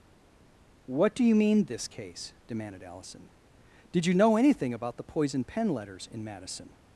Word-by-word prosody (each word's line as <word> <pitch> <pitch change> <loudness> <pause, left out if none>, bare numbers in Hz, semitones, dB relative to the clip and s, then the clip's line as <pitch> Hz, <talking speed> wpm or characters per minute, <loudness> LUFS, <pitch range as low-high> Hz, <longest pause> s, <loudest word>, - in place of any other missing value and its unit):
"What 170 +12 +1
do 250 - +1
you 230 -1 +6
mean 215 -1 +4
this 115 -7 -8
case?" - - -13
demanded 105 -5 -10
Allison. 90 0 -17 0.6
"Did 175 0 0
you 185 +1 +2
know 215 +4 +6
anything 220 - +3
about 120 +1 -8
the - - -11
poison 145 -5 -3
pen 225 - -3
letters 100 - -9
in 110 -1 -12
Madison?" 95 -4 -12
140 Hz, 165 wpm, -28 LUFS, -, 0.6 s, you